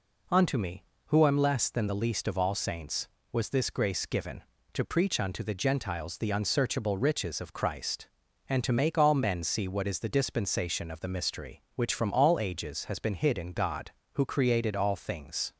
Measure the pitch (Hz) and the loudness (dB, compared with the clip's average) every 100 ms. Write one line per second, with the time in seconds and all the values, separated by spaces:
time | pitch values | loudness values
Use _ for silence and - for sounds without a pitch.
0 | _ _ _ 180 185 127 92 92 _ _ | _ _ _ 4 4 2 -2 -6 _ _
1 | _ 156 151 143 143 131 - 120 104 101 | _ 6 6 6 2 2 0 0 0 0
2 | 117 110 - 92 92 101 - 85 76 - | 0 0 -2 0 0 0 -4 -6 -6 -6
3 | - _ _ 117 113 131 - - 104 95 | -6 _ _ -4 0 0 -2 0 0 0
4 | - 107 87 71 - _ _ - 117 - | -2 -2 -2 -10 -14 _ _ -4 0 2
5 | 202 - 95 - 104 95 135 135 104 85 | 2 0 -2 -2 -4 0 0 0 -2 -4
6 | 80 - 107 101 104 - 127 - 107 98 | -6 -4 0 0 2 2 2 0 0 2
7 | 135 - 87 - - - 95 73 - - | 0 0 -4 -6 -8 -2 -2 -2 -8 -8
8 | - _ _ _ - 131 127 120 151 160 | -12 _ _ _ -2 -2 2 2 2 4
9 | 151 143 113 87 85 - 95 98 98 95 | 4 4 2 0 -2 -2 -2 0 -2 -2
10 | 110 139 - 117 101 - 87 - 85 80 | 0 0 0 -2 -2 -2 -2 -4 -6 -6
11 | 92 92 - - 69 - _ - 120 - | -4 -2 -4 -6 -12 -14 _ -4 -2 0
12 | 107 120 147 170 101 87 76 - - 101 | 0 4 4 4 0 -4 -6 -8 -6 -4
13 | 113 95 151 98 85 90 90 76 - _ | -2 0 0 0 -4 -2 -2 -2 -10 _
14 | _ - 135 - 123 117 110 98 101 98 | _ -2 -2 2 2 2 0 0 0 0
15 | - 82 71 - - | -4 -8 -8 -6 -6